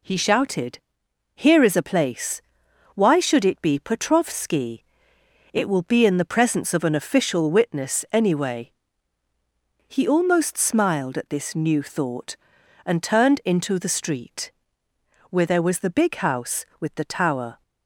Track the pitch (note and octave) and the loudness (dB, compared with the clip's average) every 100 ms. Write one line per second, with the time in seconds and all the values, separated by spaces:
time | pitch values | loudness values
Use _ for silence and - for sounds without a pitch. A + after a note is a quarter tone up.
0 | - F#3+ - G#3+ C#4 - B2 - _ _ | -6 -4 2 2 0 -6 -8 -12 _ _
1 | _ _ _ _ C#4+ D#4+ A#3 F3+ - F#3 | _ _ _ _ 4 6 6 2 -2 -2
2 | C#3 A2+ - - _ _ _ _ _ - | -2 -4 -10 -10 _ _ _ _ _ 2
3 | G3+ E4+ - D4 F#3+ - E3 C#3+ - A3+ | 4 4 4 2 2 0 -2 -2 -2 -6
4 | - D#4+ E4 - - D#3 A#2+ A2+ _ _ | 2 0 0 -8 -4 -4 -4 -10 _ _
5 | _ _ _ _ _ - - F#3+ F3 A#3+ | _ _ _ _ _ -6 -2 -2 2 4
6 | A3 F3+ E3+ - A#3+ F#3 - E3+ E3 D3+ | 4 2 0 0 0 0 -2 -2 0 -2
7 | - C4+ - F3 D#3 F#3+ - C#3+ C3 - | 0 -2 0 -2 2 2 0 -4 -6 -6
8 | - A3 G#3+ D3 C#3 A#2+ A#2 _ _ _ | -2 0 0 0 -4 -6 -12 _ _ _
9 | _ _ _ _ _ _ _ _ _ - | _ _ _ _ _ _ _ _ _ -2
10 | B3+ D4+ F4+ F4 D4 - - A3 G3 D#3 | 2 2 2 2 0 -4 0 2 2 0
11 | C3 C3 - D3 - D#3+ D#3+ D3+ C#3 - | -4 -8 -6 -8 -6 -2 0 0 -2 -6
12 | C3 A#2+ - - _ _ _ _ - E3+ | -6 -6 -12 -20 _ _ _ _ -4 -4
13 | - A3 C4 C#4+ - F3+ - F#3 F3 - | 0 2 4 2 0 -2 0 -4 -4 -6
14 | - C3+ - - - _ _ _ _ _ | -4 -6 -8 -14 -14 _ _ _ _ _
15 | _ _ _ F3+ E3+ F3 E3+ F3+ F#3 C4+ | _ _ _ -2 2 2 0 -2 -2 0
16 | E4+ - E3+ B2+ A#2+ - - _ D#3 - | 0 0 -2 -2 -6 -10 -10 _ -8 -6
17 | D3+ - F3 C#3 A#2 - _ _ | -8 -2 -2 0 -6 -12 _ _